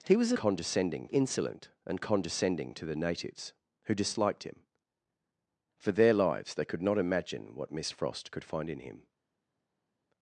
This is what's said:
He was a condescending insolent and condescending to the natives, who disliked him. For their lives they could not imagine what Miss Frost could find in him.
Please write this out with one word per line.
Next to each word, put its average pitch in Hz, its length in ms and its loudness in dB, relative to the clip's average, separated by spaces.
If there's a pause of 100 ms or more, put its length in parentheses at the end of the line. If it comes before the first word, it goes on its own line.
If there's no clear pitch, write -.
He 185 80 8
was 233 160 2
a 247 60 2
condescending 90 760 0
insolent 107 600 0 (140)
and 92 160 -4
condescending 85 720 0
to - 100 -10
the 80 100 -4
natives, - 580 -4 (320)
who 110 100 0
disliked 101 500 0
him. - 180 -14 (1120)
For - 140 0
their 110 220 8
lives 82 420 2
they 78 100 -2
could - 160 -4
not 101 180 2
imagine 82 560 -2
what 73 180 -8
Miss 78 180 -6
Frost - 400 -6
could - 140 -8
find 80 240 -6
in 71 100 -6
him. 64 280 -14 (1160)